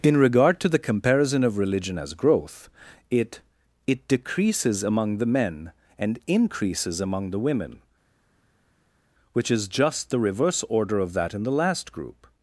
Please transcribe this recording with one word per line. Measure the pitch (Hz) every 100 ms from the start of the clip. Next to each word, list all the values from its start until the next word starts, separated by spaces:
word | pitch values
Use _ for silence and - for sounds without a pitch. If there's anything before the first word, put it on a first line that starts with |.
In | 151 147
regard | 131 127 147 180
to | 185
the | 156
comparison | - 107 123 135 143 135
of | 123 101
religion | 98 98 92 87
as | 71
growth, | 78 139 120 73 - - _ - - _
it | 123 110 - _ _ _ _
it | - 131 -
decreases | 127 - - 214 - 123 98
among | 101 107 107 104
the | 117
men | 131 104 78 85 _ _
and | - 104 113
increases | - 202 233 - 101 85 95 85
among | 95 95 95
the | 98
women, | 131 131 73 58 _ _ _ _ _ _ _ _ _ _ _ _ _ _ _
which | 123 -
is | 117 98
just | 131 147 - -
the | 127
reverse | 104 98 170 - -
order | 113 101 104
of | 90
that | 90 85
in | 101
the | 113 139
last | 175 175 -
group. | - 64 - - _